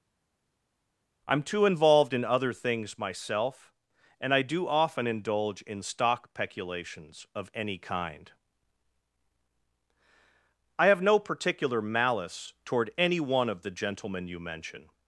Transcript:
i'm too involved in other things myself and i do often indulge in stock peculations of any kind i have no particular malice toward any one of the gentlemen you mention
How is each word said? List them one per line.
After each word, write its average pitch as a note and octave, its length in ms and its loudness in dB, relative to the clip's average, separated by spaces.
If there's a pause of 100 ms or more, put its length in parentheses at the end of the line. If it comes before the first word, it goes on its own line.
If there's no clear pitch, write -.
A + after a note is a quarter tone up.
(1300)
i'm C#3+ 160 0
too G#3 220 0
involved D3+ 480 6
in B2 120 0
other B2 280 0
things A2+ 460 -4
myself G#2+ 760 -4 (480)
and C3 140 0
i C3+ 80 6
do D#3 260 -4
often D3+ 380 0
indulge G#2+ 560 -2
in G2+ 200 -10
stock - 520 -2
peculations F2 1000 -8
of G2 200 -8
any G#2 240 -6
kind F2 540 -6 (2500)
i F3 100 6
have F#3+ 140 6
no G3+ 180 6
particular D3 600 -2
malice A2 760 -2 (120)
toward A#2 320 0
any F3 220 2
one B2+ 280 0
of F#2+ 140 -4
the G2+ 80 -6
gentlemen F#2+ 580 -6
you F2 120 -10
mention D#2+ 500 -12 (180)